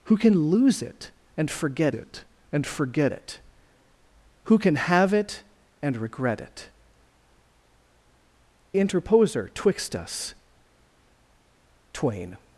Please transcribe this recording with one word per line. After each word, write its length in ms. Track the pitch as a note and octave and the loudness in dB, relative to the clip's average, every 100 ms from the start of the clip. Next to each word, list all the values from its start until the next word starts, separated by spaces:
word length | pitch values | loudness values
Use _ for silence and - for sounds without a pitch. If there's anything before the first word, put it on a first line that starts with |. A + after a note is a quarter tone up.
Who 140 | - A3 | 2 4
can 320 | A3+ F#3+ D3+ | 6 4 4
lose 320 | G3+ C4 - | 4 4 2
it 300 | - - - _ _ - | -6 -12 -20 _ _ -6
and 120 | D#3 | -4
forget 460 | - D#3 C3 D#3 | -4 -4 0 0
it 320 | A2 - - - _ _ | -2 -12 -20 -20 _ _
and 120 | D3 | -4
forget 480 | C3+ - C3+ D3+ C#3 | -4 -4 -2 0 0
it? 280 | - - - - _ _ _ _ _ _ _ _ _ | -2 -14 -20 -20 _ _ _ _ _ _ _ _ _
Who 140 | - A3 | 2 4
can 160 | F#3+ | 4
have 380 | C#3+ - F3 F#3+ | 0 2 4 4
it 300 | G#3 G#3 - - _ _ _ | 2 -2 -10 -18 _ _ _
and 140 | D3 A2+ | -6 -4
regret 440 | A2 - B2+ G#2+ | -6 -4 -4 -4
it? 280 | - - - _ _ _ _ _ _ _ _ _ _ _ _ _ _ _ _ _ _ _ _ G3 | -8 -18 -20 _ _ _ _ _ _ _ _ _ _ _ _ _ _ _ _ _ _ _ _ 0
Interposer 760 | G3 F3+ - A3+ G#3 B2 F#2 | 0 0 4 4 4 0 -8
'twixt 400 | - G#3 - - | -2 -2 -2 -6
us 400 | F#2 E2 - - - _ _ _ _ _ _ _ _ _ _ _ _ _ _ _ | -8 -8 -10 -12 -14 _ _ _ _ _ _ _ _ _ _ _ _ _ _ _
Twain. 420 | - C#3 G2+ F2+ F#2 _ | -6 -4 -4 -12 -16 _